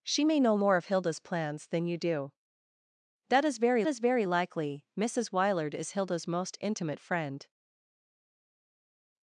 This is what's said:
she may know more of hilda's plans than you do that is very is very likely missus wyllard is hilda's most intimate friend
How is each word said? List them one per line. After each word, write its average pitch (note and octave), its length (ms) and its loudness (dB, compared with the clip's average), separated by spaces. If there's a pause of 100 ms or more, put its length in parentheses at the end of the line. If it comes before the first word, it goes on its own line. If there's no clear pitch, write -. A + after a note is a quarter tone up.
she - 220 0
may D#4 140 4
know A3+ 180 4
more G3 200 4
of E3 80 0
hilda's F#3 340 0
plans D3+ 480 -6
than E3+ 180 -2
you E3+ 100 -2
do D#3+ 360 -2 (960)
that C4 160 4
is B3+ 140 0
very A#3 280 2
is A#3 140 -2
very A#3+ 260 2
likely E3+ 680 -2
missus C3 380 -2
wyllard F#3 420 0
is - 160 -8
hilda's F#3 380 -4
most F3 320 -4
intimate F#3 400 -4
friend D3 440 -6 (1900)